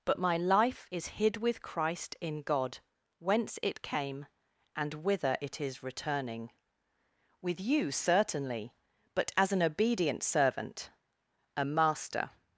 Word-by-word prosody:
but - - +2
my 180 -2 +3
life 195 +8 +3
is 175 -2 -4
hid 215 +1 +1
with 235 +1 0
Christ 165 +1 -3
in 155 -3 -4
God, 135 -4 -1 0.4
whence 205 +6 +1
it 200 - -2
came, 140 0 -4 0.5
and 150 -1 -2
whither 155 -4 +1
it 145 +2 -7
is 135 -3 -5
returning 130 -4 -4 0.9
with 180 0 -3
you 265 - +2
certainly, 140 - +1 0.4
but - - +1
as 195 +1 +5
an 185 -3 +3
obedient 170 - +2
servant, - - +1 0.7
a 140 - +1
master. 155 +1 +1
160 Hz, 130 wpm, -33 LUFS, 140-195 Hz, 0.9 s, as